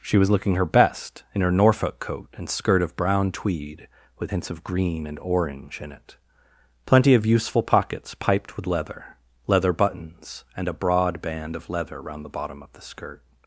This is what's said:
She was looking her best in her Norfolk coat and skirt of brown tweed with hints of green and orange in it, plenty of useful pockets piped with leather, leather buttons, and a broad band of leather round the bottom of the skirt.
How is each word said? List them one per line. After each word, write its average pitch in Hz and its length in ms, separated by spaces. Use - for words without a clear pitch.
She - 160
was 98 140
looking 98 240
her 92 100
best - 580
in 98 60
her 90 100
Norfolk 98 480
coat - 340
and 85 160
skirt 95 320
of 85 140
brown 98 360
tweed 76 560
with - 140
hints 90 200
of 76 140
green 87 420
and 73 140
orange 76 640
in 76 100
it, - 240
plenty 131 300
of 110 100
useful 113 380
pockets - 520
piped - 400
with 98 100
leather, - 520
leather 92 260
buttons, 82 720
and 90 140
a 85 40
broad 90 480
band 80 360
of 73 120
leather 82 320
round 76 240
the 73 40
bottom 73 340
of 73 120
the - 80
skirt. - 420